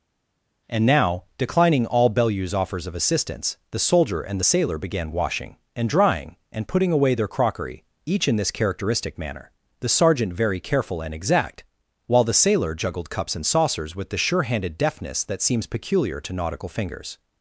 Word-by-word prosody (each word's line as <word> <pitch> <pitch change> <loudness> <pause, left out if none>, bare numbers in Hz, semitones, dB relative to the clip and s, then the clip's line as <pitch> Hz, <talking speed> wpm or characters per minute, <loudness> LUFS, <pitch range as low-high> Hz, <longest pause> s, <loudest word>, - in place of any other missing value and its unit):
And 110 0 +1
now, 90 -11 +3
declining 145 -2 +3
all 120 +1 +4
Bellew's 105 -4 0
offers 95 -2 -3
of 90 - -9
assistance, 85 -3 0
the - - -5
soldier 175 -2 +3
and 100 -1 -6
the - - -4
sailor 175 - +3
began 85 -4 -6
washing, 85 0 -3 0.2
and 115 -1 -2
drying, - - +2 0.2
and 110 0 -7
putting 185 -1 +1
away 140 -4 +3
their 110 -4 -1
crockery, 65 -6 -3 0.2
each 195 +6 0
in 115 - +3
this 105 -3 0
characteristic - - -2
manner, - - -10 0.3
the 120 - -4
Sergeant 120 - +4
very 100 -2 -1
careful 125 - -2
and 80 -1 -8
exact, 80 - 0 0.4
while 125 0 +5
the 115 - -2
sailor 195 - +5
juggled 80 0 -5
cups - - -3
and 75 - -6
saucers 95 - +1
with 100 -1 -8
the - - -5
sure 180 0 +2
handed 100 - -3
deftness - - -2
that - - -6
seems 115 -5 +2
peculiar 155 - -2
to 90 - -9
nautical 85 -2 -5
fingers. - - -8
110 Hz, 175 wpm, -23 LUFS, 90-140 Hz, 0.4 s, while